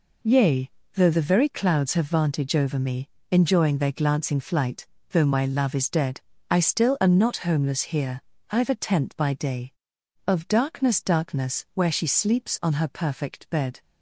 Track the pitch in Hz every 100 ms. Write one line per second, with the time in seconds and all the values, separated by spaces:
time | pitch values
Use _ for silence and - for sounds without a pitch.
0 | _ _ 220 262 190 131 131 - _ -
1 | 175 165 151 196 285 - 190 156 139 175
2 | 147 165 151 147 135 156 139 135 131 127
3 | 135 - _ 180 165 180 156 143 139 -
4 | 151 147 - 143 - 165 123 - - -
5 | _ 175 147 135 135 135 139 139 - 160
6 | 135 127 _ - _ 175 170 - 240 269
7 | 185 180 226 - 175 156 139 135 - 156
8 | 131 131 _ - _ 226 247 254 - 185
9 | 135 - 147 139 143 127 127 _ _ _
10 | _ _ - 180 - 214 294 - 262 214
11 | - 165 165 135 131 - - - 175 -
12 | 151 - 208 247 - - 170 147 160 -
13 | 160 135 139 - - 160 131 - _ _